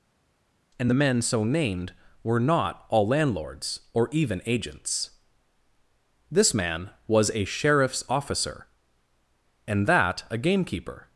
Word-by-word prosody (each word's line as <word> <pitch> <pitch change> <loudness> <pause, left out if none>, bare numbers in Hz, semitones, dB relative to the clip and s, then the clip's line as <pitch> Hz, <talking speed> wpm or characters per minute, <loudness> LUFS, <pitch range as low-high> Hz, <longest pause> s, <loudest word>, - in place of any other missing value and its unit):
And 120 -1 +1
the 120 - +4
men 130 -3 +3
so 115 -2 +1
named 95 - -1 0.3
were 115 +1 +1
not 160 +7 0
all 110 -2 +3
landlords 135 -5 -1
or 115 0 +1
even 150 - -1
agents. 115 -3 -3 1.2
This 210 +2 +5
man 85 +3 -3 0.2
was 110 -1 +4
a 105 -3 -2
sheriff's 135 +2 +2
officer, 140 0 -2 1.0
and 100 -1 -1
that - - +3
a 110 - -4
gamekeeper. 170 - -2
120 Hz, 120 wpm, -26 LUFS, 105-145 Hz, 1.2 s, This